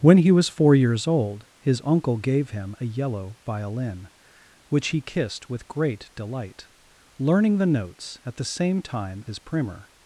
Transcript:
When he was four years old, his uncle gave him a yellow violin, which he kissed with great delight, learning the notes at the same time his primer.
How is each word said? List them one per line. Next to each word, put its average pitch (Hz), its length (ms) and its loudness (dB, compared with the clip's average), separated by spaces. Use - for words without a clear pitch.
When 165 160 10
he 180 140 6
was 175 180 4
four 147 240 6
years 117 340 4
old, 107 380 -2
his 131 260 0
uncle 143 320 0
gave 131 320 -2
him 98 320 -10
a 127 40 -4
yellow 110 600 -6
violin, 104 640 -8
which 147 180 0
he 160 120 -2
kissed - 480 -6
with 120 200 -10
great 143 480 -4
delight, 110 500 -10
learning 196 400 2
the 190 80 0
notes 107 580 -4
at 123 120 -12
the - 60 -6
same 180 380 -4
time 98 460 -10
his 104 100 -12
primer. 104 540 -6